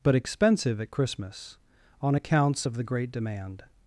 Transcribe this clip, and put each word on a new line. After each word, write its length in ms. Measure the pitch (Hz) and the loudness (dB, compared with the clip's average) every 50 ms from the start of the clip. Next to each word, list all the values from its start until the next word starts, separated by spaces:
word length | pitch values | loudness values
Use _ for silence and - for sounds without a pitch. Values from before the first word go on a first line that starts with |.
| _ | _
but 120 | 143 131 | 4 2
expensive 640 | 127 - - - _ 208 220 220 175 - 131 113 104 | 2 0 -2 0 _ 4 4 4 4 2 -2 -2 -4
at 100 | 110 - | -6 -6
Christmas, 640 | - - 139 120 - - 101 95 - - - - - _ _ _ _ _ _ _ _ _ | -2 -2 -2 -2 -2 -8 -10 -10 -10 -16 -18 -20 -20 _ _ _ _ _ _ _ _ _
on 140 | - 139 143 | 0 0 0
accounts 540 | 143 - - 165 151 143 143 143 - - | 0 2 2 2 4 4 2 2 0 -4
of 100 | 131 113 | -4 -4
the 80 | 117 123 | -4 -4
great 280 | - 139 120 123 123 | -2 -2 -4 -4 -4
demand. 520 | 127 120 113 110 107 98 95 95 95 95 - _ _ _ _ | -4 -4 -4 -4 -4 -6 -8 -10 -12 -14 -16 _ _ _ _